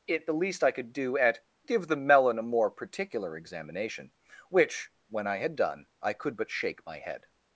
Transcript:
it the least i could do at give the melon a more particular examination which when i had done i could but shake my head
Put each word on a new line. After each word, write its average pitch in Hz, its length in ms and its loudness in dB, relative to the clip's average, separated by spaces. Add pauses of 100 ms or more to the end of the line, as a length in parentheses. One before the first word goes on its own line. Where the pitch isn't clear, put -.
it 160 180 -2
the 160 80 -2
least 175 300 0
i 135 80 6
could 120 220 -8
do 131 240 -2
at 120 280 2 (220)
give 202 200 0
the 151 80 2
melon 135 440 6
a 113 40 -6
more 117 280 2
particular 104 680 -6
examination 82 760 -10 (380)
which - 400 2 (200)
when 104 180 -4
i 101 100 -2
had 151 180 -6
done 78 320 -2 (140)
i 107 120 -2
could 123 220 -6
but 107 140 -6
shake - 360 -6
my 80 140 -12
head 71 280 -12 (280)